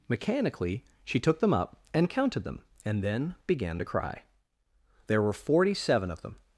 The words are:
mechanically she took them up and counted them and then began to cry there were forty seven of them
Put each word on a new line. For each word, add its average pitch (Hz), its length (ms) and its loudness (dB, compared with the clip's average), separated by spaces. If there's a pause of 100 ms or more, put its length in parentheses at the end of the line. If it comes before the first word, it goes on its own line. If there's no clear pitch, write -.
mechanically 127 760 -2 (200)
she - 160 -2
took 160 200 2
them 208 140 4
up - 280 0 (120)
and 170 160 2
counted 262 340 -2
them - 200 -10 (200)
and 107 200 -2
then 120 320 -2 (120)
began 92 320 -2
to - 60 -2
cry - 380 -4 (840)
there 107 160 2
were 104 100 2
forty 180 420 2
seven 98 360 0
of 80 100 -8
them - 180 -14 (180)